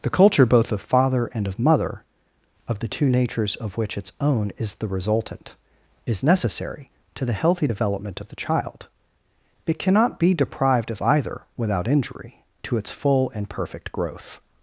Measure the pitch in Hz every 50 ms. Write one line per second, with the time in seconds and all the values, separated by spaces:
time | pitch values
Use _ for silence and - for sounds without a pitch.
0 | - 123 - - 190 208 - - 131 110 131 117 113 - 110 98 - - - 127
1 | 131 131 131 127 120 - - 113 101 98 95 - 117 151 160 117 92 - - 104
2 | _ _ _ _ _ _ _ _ _ _ _ _ _ - 113 98 - 104 - -
3 | 151 135 123 127 123 117 - 117 107 101 - - 113 104 - - 113 104 - 101
4 | - - _ _ 143 147 139 117 104 101 - - 117 101 - _ 113 95 95 95
5 | 90 104 107 113 110 - 90 - - - - _ _ _ _ _ _ _ _ _
6 | _ - 110 - - 143 180 170 - 110 - - 90 78 - - 139 _ _ _
7 | _ _ _ - 135 120 113 - - 165 180 - 156 127 113 - 113 101 101 98
8 | 101 104 92 - 104 - - - - - 160 139 - - - - - _ _ _
9 | _ _ _ _ _ _ _ _ _ _ _ _ _ - 160 - - 190 190 208
10 | 233 240 - - 165 185 185 - - - - - 135 135 131 120 110 - 92 -
11 | 95 113 143 156 113 - - - - _ _ - 117 104 101 90 90 110 143 147
12 | 117 - - - - 127 _ _ _ _ _ _ - - 123 113 104 - - -
13 | - 143 139 135 131 127 - 107 101 - - - 90 - - - _ - - 98
14 | 87 80 78 82 - - - - _ _ _ _